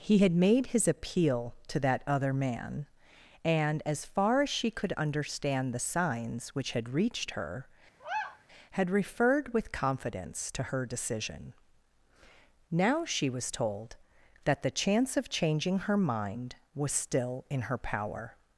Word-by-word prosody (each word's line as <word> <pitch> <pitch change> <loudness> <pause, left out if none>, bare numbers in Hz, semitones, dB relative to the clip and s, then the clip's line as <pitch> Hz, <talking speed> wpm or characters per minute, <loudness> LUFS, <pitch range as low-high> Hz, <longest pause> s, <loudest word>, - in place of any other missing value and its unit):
He 210 -1 +6
had 195 -3 +7
made 215 +9 +6
his 235 -7 +3
appeal 135 -8 +1
to 155 - -2
that 130 -3 +2
other 140 -1 +1
man, 135 +2 -3 0.6
and, 155 -2 +2
as 145 -1 -2
far 215 - +3
as 285 - 0
she 235 -4 +1
could 205 -1 -3
understand 145 -3 -1
the 120 - -4
signs 120 -5 -1
which 135 -3 -4
had 120 0 -4
reached 205 - 0
her, - - -7 1.0
had 190 -2 0
referred 240 +8 +3
with 225 -3 -1
confidence 125 -8 -3
to - - -3
her 130 -1 -3
decision. 115 -2 -5 1.2
Now 215 - +3
she 155 - +1
was 125 -2 -3
told 105 +2 -4 0.5
that - - +2
the - - +1
chance 230 +8 +2
of 285 - 0
changing 175 +5 +1
her 205 - +4
mind 120 - -1 0.2
was 145 -1 -1
still 130 -2 0
in 135 -3 -2
her 105 - -3
power. - - -6
150 Hz, 145 wpm, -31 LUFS, 125-200 Hz, 1.2 s, had